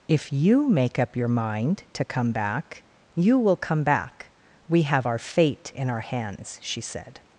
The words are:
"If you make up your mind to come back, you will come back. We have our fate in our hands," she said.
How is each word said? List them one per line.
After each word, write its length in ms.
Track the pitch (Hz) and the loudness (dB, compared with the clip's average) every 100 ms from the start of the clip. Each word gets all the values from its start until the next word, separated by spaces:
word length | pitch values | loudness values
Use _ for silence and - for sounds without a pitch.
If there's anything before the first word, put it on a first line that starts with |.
| - | 0
"If 260 | 156 - | 0 0
you 340 | 139 175 254 294 | 0 4 4 4
make 300 | 165 123 - | 2 2 0
up 160 | 120 | -2
your 120 | 123 120 | -2 0
mind 560 | 120 113 107 123 196 - | 0 0 -2 -2 -2 -6
to 120 | - | -8
come 260 | - - 120 | -4 -2 -2
back, 520 | 113 104 117 - - _ _ _ | 0 -2 -4 -6 -20 _ _ _
you 220 | - 185 262 | 0 4 4
will 180 | 214 | 4
come 280 | 175 - 156 | 0 0 0
back. 480 | 143 131 107 _ - _ _ _ - | 2 0 -2 _ -20 _ _ _ 0
We 160 | 165 | 0
have 240 | 143 143 123 | 2 0 0
our 120 | 117 | -4
fate 540 | - - 156 - - - | -2 2 2 0 -12 -6
in 140 | 127 | -4
our 120 | 113 | -4
hands," 560 | - 127 107 95 110 - | -6 -6 -6 -10 -14 -14
she 200 | - 117 | -10 -10
said. 380 | - - - - _ | -10 -14 -14 -20 _